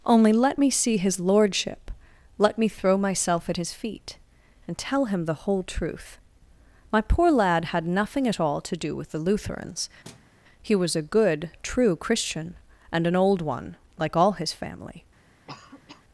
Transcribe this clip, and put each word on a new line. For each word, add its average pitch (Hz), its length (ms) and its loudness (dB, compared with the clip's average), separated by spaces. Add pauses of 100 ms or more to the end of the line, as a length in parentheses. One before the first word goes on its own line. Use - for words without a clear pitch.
Only 226 280 6
let 254 260 2
me 277 120 4
see 226 280 0
his 185 220 0
lordship 196 720 0 (460)
let 208 200 2
me 220 120 2
throw 190 260 2
myself 185 540 -2
at 170 80 -4
his 170 160 -8
feet - 460 -12 (500)
and 170 100 -8
tell 277 280 -2
him 190 200 -2
the 156 220 -4
whole 196 160 0
truth. - 560 -8 (720)
My 214 80 2
poor 339 320 4
lad 180 340 4
had 165 220 -2
nothing 208 400 0
at 196 140 0
all 151 180 0
to - 160 -6
do 156 180 -6
with 139 200 -10
the 160 60 -4
Lutherans; - 680 -4 (760)
he 214 140 0
was 175 200 0
a 160 60 0
good, 165 480 0 (140)
true 226 320 2
Christian, 175 600 -4 (360)
and 165 160 0
an 175 80 2
old 190 260 2
one, 151 360 -6 (200)
like 156 180 -4
all 185 180 4
his - 200 -6
family." - 520 -14 (1080)